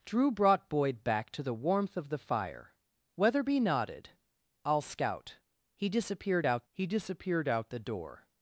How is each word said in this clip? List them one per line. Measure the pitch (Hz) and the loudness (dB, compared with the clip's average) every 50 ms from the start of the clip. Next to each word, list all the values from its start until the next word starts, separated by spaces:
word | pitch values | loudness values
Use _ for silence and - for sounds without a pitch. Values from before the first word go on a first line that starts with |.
| _ | _
Drew | - 208 233 269 285 | -2 0 2 2 2
brought | 226 196 202 196 196 190 - | 2 4 6 6 6 4 2
Boyd | _ 151 147 143 139 127 110 _ | _ 0 2 2 2 0 -2 _
back | 120 110 107 117 - | 0 0 0 -2 -4
to | - - 139 | -10 -6 -4
the | 131 120 | -4 -4
warmth | 113 123 165 190 202 202 185 - | -2 0 0 2 2 0 -2 -4
of | 185 151 139 | -8 -4 -4
the | 151 | -6
fire. | 139 - - 127 110 95 85 67 60 60 - _ _ _ _ _ _ _ _ _ | -8 -2 -2 -2 -2 -2 -4 -8 -12 -16 -20 _ _ _ _ _ _ _ _ _
Weatherby | - 190 226 233 285 262 277 285 277 | 2 2 2 4 2 0 2 2 2
nodded. | 240 190 147 127 110 - 78 69 - - - _ _ _ _ _ _ _ _ _ _ | 2 2 2 2 0 -2 -6 -14 -16 -20 -20 _ _ _ _ _ _ _ _ _ _
"I'll | 147 151 151 | 0 0 2
scout." | 147 - - - 143 113 95 71 - - - _ _ _ _ _ _ _ _ | 0 -4 -4 -2 -2 -2 -2 -4 -10 -16 -20 _ _ _ _ _ _ _ _
He | _ 202 202 | _ -4 0
disappeared | 180 233 - - 202 - - 202 185 175 151 | 0 -2 -2 -2 -8 -6 -2 0 0 2 2
out | 131 120 120 _ _ | 2 0 0 _ _
he | _ - 190 | _ -6 -4
disappeared | 165 208 220 - - 185 _ - 185 175 165 151 135 | -2 -2 -4 -2 -4 -10 _ -4 -2 -2 0 0 0
out | 117 113 113 _ | 0 0 -2 _
the | - 120 | -10 -8
door. | 107 127 110 92 82 73 60 - _ _ _ _ | -6 -6 -6 -6 -6 -10 -12 -18 _ _ _ _